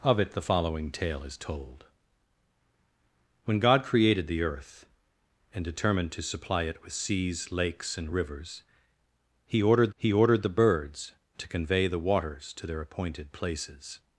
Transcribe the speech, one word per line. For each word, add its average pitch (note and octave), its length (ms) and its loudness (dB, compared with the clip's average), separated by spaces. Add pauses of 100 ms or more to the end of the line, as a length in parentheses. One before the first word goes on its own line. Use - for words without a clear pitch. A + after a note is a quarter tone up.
Of B2 160 4
it G2 120 0
the G2+ 100 -4
following D#2+ 500 0
tale D2 320 -4
is C2+ 140 -12
told. C2+ 480 -10 (1600)
When G#2+ 140 2
God B2+ 240 6
created A2 420 4
the E2 160 -2
earth, D2 460 -6 (680)
and F2+ 100 -6
determined E2+ 500 0
to E2+ 100 -8
supply E2+ 400 -4
it E2 180 -6
with - 120 -14
seas, F2+ 580 -4
lakes F2 480 -4
and D#2+ 100 -6
rivers, D#2+ 560 -6 (840)
he A2+ 160 2
ordered A2+ 340 6
he A2 160 0
ordered A2 300 6
the G#2 80 -2
birds F2 600 0 (260)
to - 100 -14
convey F#2 380 0
the F2 140 -2
waters E2 540 -2
to - 120 -12
their D#2+ 140 -6
appointed D#2 520 -8
places. - 680 -10 (180)